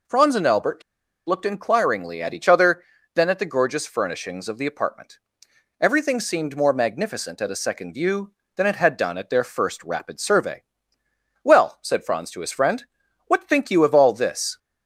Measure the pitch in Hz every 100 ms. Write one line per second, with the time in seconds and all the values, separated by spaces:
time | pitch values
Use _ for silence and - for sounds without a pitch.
0 | _ 247 294 240 151 104 131 - _ _
1 | _ _ - 180 202 202 - 226 170 104
2 | 85 85 85 - - 175 180 170 _ _
3 | _ - 170 185 180 131 127 147 - -
4 | 95 80 95 90 92 110 143 - 104 -
5 | - - _ _ _ _ _ _ 180 294
6 | 294 247 - 170 151 139 143 131 113 110
7 | 196 123 - 85 101 95 120 98 87 110
8 | 175 202 202 _ _ - 202 143 165 131
9 | 95 87 98 127 123 - 95 - 82 82
10 | - 80 - 202 107 - _ _ _ _
11 | _ _ _ _ 262 277 107 - - 113
12 | - 85 85 - 80 - 139 240 - _
13 | _ _ _ 370 _ 294 277 180 147 147
14 | 131 107 107 - - - _ _